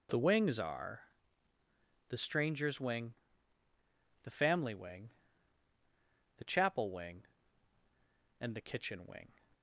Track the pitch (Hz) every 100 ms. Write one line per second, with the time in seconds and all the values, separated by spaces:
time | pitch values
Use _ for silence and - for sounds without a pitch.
0 | - 117 151 220 208 110 82 67 85 107
1 | - _ _ _ _ _ _ _ _ _
2 | _ 117 - 156 151 143 147 135 131 117
3 | 117 - _ _ _ _ _ _ _ _
4 | _ _ - - 147 175 131 98 92 90
5 | 110 _ _ _ _ _ _ _ _ _
6 | _ _ _ _ - - 190 - 104 90
7 | 87 87 - _ _ _ _ _ _ _
8 | _ _ _ _ 120 110 - 127 - 98
9 | 90 - - - _ _